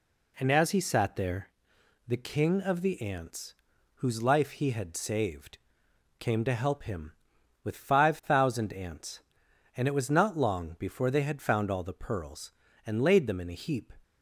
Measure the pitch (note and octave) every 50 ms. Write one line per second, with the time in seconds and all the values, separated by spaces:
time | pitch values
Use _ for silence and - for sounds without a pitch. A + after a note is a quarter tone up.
0 | _ _ _ _ _ _ _ - C3+ C3 C#3 D3+ E3 - - G3 - - - A#2+
1 | G2+ - - - F#2+ F2+ F2+ F#2+ - _ _ _ _ _ _ _ _ _ _ _
2 | _ A#2 A#2+ B2+ - - - D3 D3+ E3 F3+ G3 F#3 F#3+ F#3 F3 F3 G3 F#3 -
3 | A2+ G2+ F#2+ F2 E2 - - - - - _ _ _ _ _ _ _ _ _ _
4 | - B2+ A2+ A2+ A2+ B2 C#3+ D#3 C#3+ C#3+ - - D3 C3+ A#2 A2+ G2 E2+ E2 -
5 | - - G#2+ G#2+ A2 F#2 D2+ C#2 - - - _ _ _ _ _ _ _ _ _
6 | _ _ _ _ - B2 A2+ A2 A2+ C3 B2+ A2 B2+ C#3+ C#3+ C#3+ - A#2 G2 E2
7 | D#2 D#2 _ _ _ _ _ _ _ _ _ _ _ G#2+ - - - - C#3 C#3
8 | D3+ D#3 D#3 - _ - D3+ C3+ C3+ C3 A2 A#2+ A2 F#2+ F#2+ F#2+ F#2 F2 D#2 D#2
9 | - - - - _ _ _ _ _ _ _ _ _ _ _ - B2 C#3 C#3 C#3+
10 | B2+ C3 D3 D#3+ G3 A3 E3+ D#3+ C3 A2 F#2+ F2+ E2+ D#2+ E2 _ G2+ F#2 - -
11 | B2+ B2+ C3 D3+ C#3 D3 D#3 C#3 - - A2+ G#2+ G#2 G2 G2 F#2 F2 F#2 F2+ _
12 | - - A#2 F#2 D#2 C#2+ D2+ - - - _ _ _ _ _ _ _ A2+ G#2+ A2+
13 | C3 E3 G3 G3 D3 A2+ F#2+ F2+ F2 F2 E2+ - - - D3+ A2+ - _ - -
14 | _ _ _ _